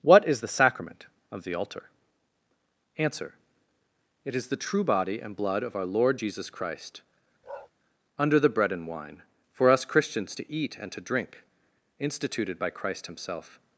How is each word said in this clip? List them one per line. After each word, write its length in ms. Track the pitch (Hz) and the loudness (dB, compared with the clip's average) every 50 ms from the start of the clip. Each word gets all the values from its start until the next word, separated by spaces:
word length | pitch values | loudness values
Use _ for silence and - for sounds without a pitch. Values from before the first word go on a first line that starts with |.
| - | 10
What 240 | 143 180 202 - | 10 10 10 10
is 140 | 165 143 113 | 6 0 0
the 80 | - | -2
Sacrament 600 | - - - 135 127 - - 87 82 - _ - - _ _ _ _ | -8 4 4 4 4 4 0 -14 -14 -14 _ -20 -20 _ _ _ _
of 140 | 110 98 85 | -12 -10 -8
the 100 | 92 87 | -6 -6
Altar? 360 | 85 101 - - - - - _ _ _ _ _ _ _ _ _ _ _ _ _ _ _ _ _ _ _ _ _ | -6 -6 -6 -8 -16 -16 -18 _ _ _ _ _ _ _ _ _ _ _ _ _ _ _ _ _ _ _ _ _
Answer: 360 | - 156 147 - - - - _ _ _ _ _ _ _ _ _ _ _ _ _ _ _ _ _ _ _ | -2 -2 -2 -2 -6 -12 -12 _ _ _ _ _ _ _ _ _ _ _ _ _ _ _ _ _ _ _
It 100 | 139 120 | -6 -4
is 140 | 127 120 | -4 -4
the 80 | - 131 | -4 -6
true 280 | 117 - - - 202 202 | -6 -4 -2 -2 0 2
body 360 | 151 107 95 92 92 101 113 | 2 2 2 0 -2 -4 -6
and 160 | - 107 101 | -8 -12 -8
blood 260 | 90 101 98 95 104 | -4 -2 -2 -2 -2
of 140 | 120 117 95 | -4 -4 -6
our 80 | 101 92 | -6 -6
Lord 380 | 90 95 110 120 131 135 123 | -2 0 2 2 2 2 0
Jesus 320 | 110 104 95 98 90 - | -4 -6 -6 -8 -12 -12
Christ, 500 | - - 95 85 78 - - - - - _ _ _ _ _ _ _ _ _ - - - - _ _ _ _ _ _ _ _ _ _ - | -10 -8 -8 -8 -8 -10 -14 -20 -20 -20 _ _ _ _ _ _ _ _ _ -16 -16 -16 -16 _ _ _ _ _ _ _ _ _ _ -2
under 220 | 143 151 147 147 | 2 4 4 6
the 80 | 143 139 | 6 4
bread 240 | 107 110 104 92 | 4 2 0 0
and 160 | 95 87 82 82 | 0 -6 -8 -8
wine, 340 | 82 78 73 73 76 71 - _ _ _ _ _ | -10 -10 -10 -14 -18 -20 -20 _ _ _ _ _
for 180 | _ - 131 127 | _ 4 6 6
us 140 | 131 127 - | 6 4 2
Christians 500 | - - 156 147 - - 113 95 - - | 2 2 2 2 2 -6 -6 -6 -6 -10
to 140 | 131 - - | -12 -12 -8
eat 300 | 143 160 151 - - - | -6 -6 -6 -6 -8 -12
and 120 | 104 95 | -14 -12
to 80 | - 104 | -12 -12
drink, 420 | 90 - 123 127 90 - - - _ _ _ _ _ _ _ _ _ _ _ _ | -6 -4 -4 -4 -4 -6 -14 -20 _ _ _ _ _ _ _ _ _ _ _ _
instituted 580 | 139 147 - - - 135 - - 107 92 87 | -6 -6 -6 -6 -6 -6 -4 -4 -4 -4 -4
by 140 | 85 92 87 | -4 -6 -6
Christ 360 | - - - 98 92 - - | -6 -6 -6 -6 -6 -8 -10
Himself. 520 | - 85 - - - 90 78 76 - - _ _ _ _ | -16 -14 -12 -10 -8 -8 -10 -10 -16 -20 _ _ _ _